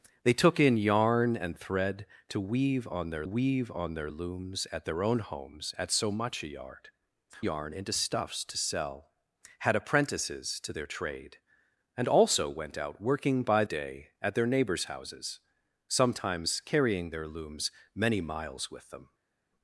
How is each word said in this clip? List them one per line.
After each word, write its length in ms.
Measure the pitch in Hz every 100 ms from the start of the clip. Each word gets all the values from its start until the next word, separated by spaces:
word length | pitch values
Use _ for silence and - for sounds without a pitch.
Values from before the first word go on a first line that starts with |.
| - _
They 100 | 123
took 260 | 120 175 165
in 180 | 143 113
yarn 580 | 104 104 113 120 120
and 220 | 113 87 80
thread 480 | - 95 95 98 101 - _
to 100 | 107
weave 480 | 95 123 139 131 117
on 220 | 87 82
their 160 | 80
weave 480 | 80 113 131 131 117
on 220 | - 85
their 160 | 80 76
looms 580 | 76 87 90 92 95 -
at 140 | 82
their 180 | - 82
own 160 | 104 120
homes 560 | 101 73 67 76 - -
at 140 | 92
so 200 | - 110
much 320 | 104 120 -
a 40 | 80
yard; 420 | 69 65 - - _ _ _ _ -
yarn 340 | 101 78 76
into 180 | 92 98
stuffs 520 | 101 - 113 98 - -
to 120 | -
sell; 540 | - 90 73 69 - _ _ _ - -
had 160 | 120 104
apprentices 840 | - 147 143 85 - 67 65 -
to 120 | -
their 140 | 82 73
trade; 500 | - 82 67 69 - _ _ _ _ _ -
and 120 | 123
also 420 | 147 226 - 76
went 280 | 71 76 73
out 220 | 73 76
working 420 | 107 143 147 131
by 200 | 117 107
day 480 | 104 78 69 67 71 _
at 140 | 101
their 120 | 117 117
neighbors' 380 | 135 117 85
houses, 540 | - 69 65 65 - - _ _ _ _ _
sometimes 760 | - 127 113 101 87 82 -
carrying 500 | - 156 127 95 85
their 160 | 80 78
looms 440 | 80 78 76 - - -
many 260 | 98 113 104
miles 480 | 80 78 78 65 -
with 200 | - -
them. 180 | 69 - _ _ _ _ _